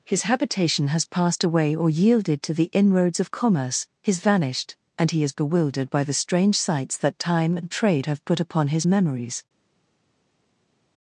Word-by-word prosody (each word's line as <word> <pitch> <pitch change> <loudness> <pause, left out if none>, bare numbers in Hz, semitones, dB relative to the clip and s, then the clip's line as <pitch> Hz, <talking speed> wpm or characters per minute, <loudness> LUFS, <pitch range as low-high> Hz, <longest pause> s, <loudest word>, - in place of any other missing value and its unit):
His 195 -3 -1
habitation 190 - 0
has 160 +1 0
passed 175 -1 -1
away 160 -4 +2
or 165 +1 +1
yielded 180 -2 +2
to 165 - -3
the 160 +2 0
inroads 185 -3 +3
of 190 - -3
commerce, 150 - 0 0.2
his 205 -5 0
vanished, 170 -11 0 0.2
and 165 -1 +2
he 160 -2 0
is 140 - -1
bewildered 145 -4 -1
by 145 -1 0
the 140 0 -4
strange 190 +8 +2
sights 145 -9 -2
that 145 -3 -2
time 170 0 0
and 175 0 -10
trade 180 - 0
have 150 +1 -5
put 175 -1 0
upon 155 -3 -1
his 160 +3 0
memories. 145 -11 0
165 Hz, 165 wpm, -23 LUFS, 150-185 Hz, 0.2 s, inroads